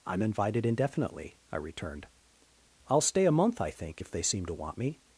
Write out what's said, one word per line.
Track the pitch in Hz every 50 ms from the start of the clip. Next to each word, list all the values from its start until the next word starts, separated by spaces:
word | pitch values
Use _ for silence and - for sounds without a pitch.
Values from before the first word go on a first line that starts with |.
| _
"I'm | - - 92 110
invited | 110 104 - 101 107 107 117 113
indefinitely," | 117 117 113 131 135 - 165 131 - - 76 76 76 - _ _ _
I | -
returned. | 76 76 80 80 - - 78 73 73 73 - _ _ _ _ _ _ _ _ _ _ _ _ _ _ _
"I'll | - 131 151
stay | 151 - - 190 190
a | 180
month, | 151 156 185 233 226 -
I | 85 76
think, | - - - 80 80 -
if | - -
they | - 82
seem | - - - 101 87
to | 82 82
want | 76 76 76 - -
me." | 117 139 156 - _ _ _